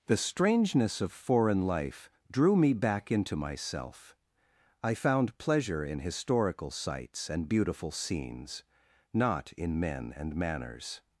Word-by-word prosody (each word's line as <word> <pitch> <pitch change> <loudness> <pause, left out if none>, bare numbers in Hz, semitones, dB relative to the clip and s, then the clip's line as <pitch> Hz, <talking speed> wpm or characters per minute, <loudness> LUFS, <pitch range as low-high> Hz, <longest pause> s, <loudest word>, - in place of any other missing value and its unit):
The - - +4
strangeness 185 - +3
of - - -2
foreign 110 -6 +3
life 75 -8 -4 0.2
drew 160 +10 +6
me 150 -7 +7
back 105 -4 -1
into 105 -2 +1
myself; 70 -4 -7 0.7
I 115 - +1
found 130 0 +2
pleasure 115 - 0
in 75 0 -5
historical - - -1
sites 65 -3 -6
and 80 +1 -3
beautiful 110 +2 0
scenes, 60 0 -6 0.5
not - - +1
in 80 -1 -3
men 70 -8 -4
and 75 +1 -7
manners. 80 -8 -5
90 Hz, 130 wpm, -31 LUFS, 75-125 Hz, 0.7 s, me